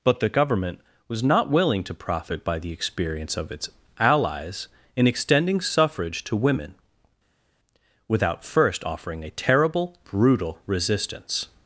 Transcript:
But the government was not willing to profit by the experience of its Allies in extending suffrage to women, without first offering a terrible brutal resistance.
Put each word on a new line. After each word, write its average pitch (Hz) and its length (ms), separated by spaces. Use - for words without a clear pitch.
But 123 160
the 110 100
government 104 500
was 113 140
not 151 280
willing 139 340
to - 100
profit 82 500
by 85 160
the 82 120
experience 80 680
of 85 140
its - 180
Allies 98 680
in 123 120
extending 170 540
suffrage 147 640
to - 120
women, 107 400
without 98 360
first 123 400
offering 80 420
a 78 60
terrible 160 720
brutal 101 600
resistance. - 840